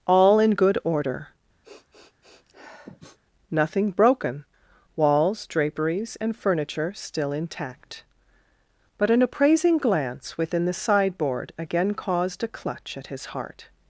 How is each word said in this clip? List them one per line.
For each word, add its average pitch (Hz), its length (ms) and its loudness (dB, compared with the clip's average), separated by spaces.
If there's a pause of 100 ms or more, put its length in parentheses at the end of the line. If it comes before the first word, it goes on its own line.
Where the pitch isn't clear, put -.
All 190 320 6
in 220 160 4
good 196 280 2
order, 147 440 -2 (2250)
nothing 180 400 0
broken 170 520 2 (520)
walls, 156 500 2
draperies 160 720 -2
and 220 160 -4
furniture 165 600 -2
still 143 380 -6
intact; 151 720 -8 (920)
but 208 120 0
an 240 120 4
appraising 311 560 2
glance 147 600 -2
within 170 260 -2
the 175 100 -2
sideboard 185 840 0
again 170 360 -2
caused 180 500 -4
a 226 40 -4
clutch - 480 -10
at 135 120 -12
his 139 180 -10
heart. - 420 -10 (220)